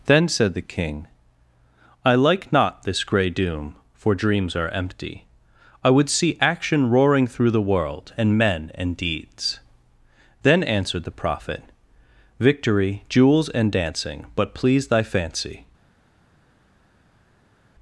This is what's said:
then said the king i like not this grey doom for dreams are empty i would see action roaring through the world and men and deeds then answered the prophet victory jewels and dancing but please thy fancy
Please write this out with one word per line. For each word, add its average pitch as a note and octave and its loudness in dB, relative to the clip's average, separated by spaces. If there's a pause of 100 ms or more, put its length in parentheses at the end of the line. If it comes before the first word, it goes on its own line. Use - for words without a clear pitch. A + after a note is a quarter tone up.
then D#3 4
said G#2 0
the F2+ -8
king D#2 -8 (960)
i B2 4
like D#3 0
not A#2+ 0
this - -6
grey F#2+ 0
doom D#2+ -4 (180)
for G#2 0
dreams G2 -2
are E2 -4
empty F2+ -10 (560)
i B2+ 4
would C#3 2
see - -2
action D3 0
roaring C3+ 4
through A#2 0
the G#2+ 0
world D#2 -4
and G#2+ 2
men F2+ 0
and F2+ -6
deeds - -8 (840)
then E3 4
answered F#2+ -4
the - -14
prophet D#2 -6 (760)
victory G#2 0
jewels C#3+ 4
and A2 0
dancing D#2+ -6 (100)
but G2+ -2
please C3+ 0
thy A2+ 2
fancy - -6 (2250)